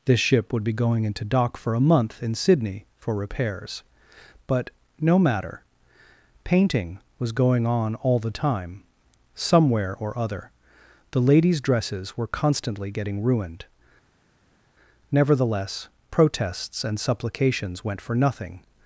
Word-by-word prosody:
This 125 -3 +5
ship 115 +2 +3
would 120 -4 -2
be 115 +1 -1
going 115 -1 +1
into 105 +1 -4
dock 120 +2 0
for 115 -1 -3
a 120 - +1
month 135 -7 +3
in 115 -1 -2
Sydney 110 - +1
for 115 - -4
repairs; 100 0 -5 0.6
but 125 -2 -1 0.3
no 165 +4 +5
matter, 110 - 0 0.8
painting 140 - +1 0.2
was 120 -2 -4
going 125 -2 +3
on 115 -2 -1
all 125 0 +2
the 115 0 -4
time 100 - -4 0.5
somewhere 115 - +3
or 105 +2 -6
other. 105 -5 -6 0.6
The 130 - +1
ladies' 160 +5 +5
dresses 110 -6 -2
were 115 -2 -4
constantly 115 -8 -2
getting 100 -1 -5
ruined, 105 -9 -2 1.5
nevertheless 130 -9 +1 0.2
protests 120 - +1
and 105 -1 -3
supplications 115 -4 -2
went 100 -4 -6
for 115 - -5
nothing. 110 -9 -1
115 Hz, 130 wpm, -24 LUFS, 105-130 Hz, 1.5 s, This